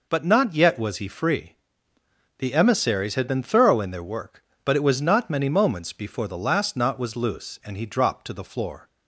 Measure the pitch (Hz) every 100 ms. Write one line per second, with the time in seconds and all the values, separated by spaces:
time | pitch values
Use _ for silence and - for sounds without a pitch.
0 | _ 160 156 226 254 156 170 - 110 95
1 | 98 - 165 147 - _ _ _ _ _
2 | _ _ _ _ 131 135 220 214 - 98
3 | 104 131 127 131 - 220 240 120 95 90
4 | 87 107 - _ _ _ - 143 147 131
5 | 151 214 - 143 139 170 208 90 85 -
6 | 104 - 104 90 110 180 202 120 123 127
7 | 120 117 117 76 - - - 98 110 131
8 | 120 - - 95 95 - 98 69 _ _